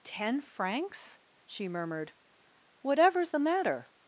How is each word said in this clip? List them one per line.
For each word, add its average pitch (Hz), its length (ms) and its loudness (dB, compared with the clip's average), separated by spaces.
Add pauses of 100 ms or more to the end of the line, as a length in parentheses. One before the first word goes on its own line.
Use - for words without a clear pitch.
ten 226 380 -4
francs?" 240 760 -6 (260)
she - 220 -8
murmured. 165 460 -6 (680)
"Whatever's 330 520 4
the 302 80 0
matter?" 294 520 0 (160)